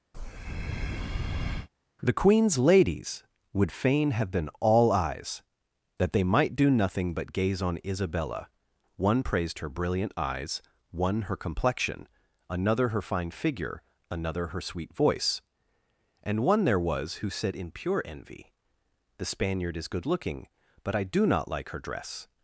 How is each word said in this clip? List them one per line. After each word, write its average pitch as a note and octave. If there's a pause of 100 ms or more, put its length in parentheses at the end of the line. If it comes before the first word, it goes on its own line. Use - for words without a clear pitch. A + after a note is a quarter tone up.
(2000)
The A#2
queen's G#3
ladies B2 (280)
would F#2+
fain D3
have G#2+
been E2+ (120)
all A2+
eyes, F2 (560)
that F2+
they G2
might A2+
do C#3+
nothing F#2+
but D#2
gaze F#2+
on F2+
Isabella; E2+ (480)
one G#2+
praised E2+
her D#2+
brilliant F2
eyes, C#2 (300)
one F#2+
her G2
complexion, - (400)
another G#2+
her G#2+
fine F2
figure, G2 (280)
another E2+
her F2
sweet -
voice; - (840)
and G#2+
one G3
there G#2+
was D#2+
who G#2+
said F#2+
in F2
pure F3+
envy, - (680)
"The F#2
Spaniard F#2
is E2
good F2
looking, F#2 (340)
but G2
I G2+
do F#3+
not F#2+
like D2
her D2+
dress." - (160)